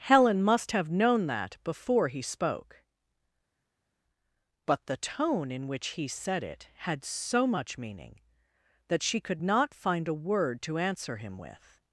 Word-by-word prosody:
Helen 250 -7 +8
must 220 +4 +4
have 190 -8 +1
known 215 +2 +4
that 110 -9 -4
before 230 +8 +2
he 135 -1 -7
spoke. - - -4 1.8
But - - +1
the - - -3
tone 280 - -1
in 130 +1 -6
which 135 -1 -4
he 145 - -3
said 185 +6 -3
it - - -11
had 160 -6 -4
so 245 +1 +1
much 240 - -2
meaning, 105 -7 -13 0.7
that 170 -1 +1
she 225 - +2
could 185 -5 -5
not 225 +11 +3
find 175 -5 -1
a 165 - 0
word 155 - -1
to 160 0 -4
answer 180 -8 -2
him 100 -4 -11
with. 90 - -18
175 Hz, 155 wpm, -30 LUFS, 135-220 Hz, 1.8 s, Helen